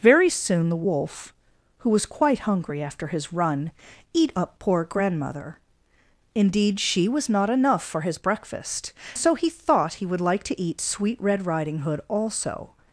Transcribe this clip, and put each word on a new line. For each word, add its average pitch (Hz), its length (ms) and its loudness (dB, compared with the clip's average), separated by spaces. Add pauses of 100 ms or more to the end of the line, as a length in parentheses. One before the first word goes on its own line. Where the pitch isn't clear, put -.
Very 320 280 8
soon 170 400 0
the 170 60 0
wolf, 165 580 -4 (460)
who 233 120 0
was 214 160 2
quite 294 320 2
hungry 160 420 -2
after 147 260 -8
his 151 240 -6
run, 160 400 -2 (440)
eat 320 200 4
up 180 220 -4
poor 175 260 0
grandmother. 160 760 -4 (760)
Indeed, 208 460 2
she - 280 0
was 269 220 -2
not 208 220 2
enough 262 320 2
for - 180 -6
his 160 160 -4
breakfast, - 760 -4 (220)
so 330 200 2
he 330 140 -2
thought 190 440 0
he - 120 -8
would 180 140 -2
like 180 240 2
to - 160 -6
eat 170 220 -4
sweet - 400 -4
Red 196 260 0
Riding 156 340 -2
Hood 147 280 -4
also. 208 680 -4 (180)